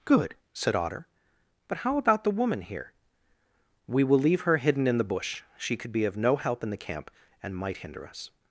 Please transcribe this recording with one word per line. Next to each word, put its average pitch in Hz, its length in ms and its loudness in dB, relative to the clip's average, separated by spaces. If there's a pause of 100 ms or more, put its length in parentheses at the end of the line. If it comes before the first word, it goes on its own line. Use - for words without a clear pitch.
"Good," - 280 4 (180)
said - 240 -2
Otter, 87 320 -4 (600)
"but - 120 -6
how 277 180 -2
about 220 260 2
the 208 100 2
woman 202 280 -2
here?" 87 320 -10 (920)
"We 131 180 2
will 135 140 6
leave 165 240 4
her 165 160 2
hidden 135 300 2
in 120 100 4
the 101 140 0
bush; - 320 -6 (140)
she - 200 -4
could 120 140 -10
be 110 140 0
of 98 120 -4
no 120 200 2
help 123 260 -4
in 110 80 -4
the 101 140 -8
camp 76 260 -8 (320)
and 98 120 -8
might 92 220 -6
hinder - 300 -12
us." - 240 -16 (180)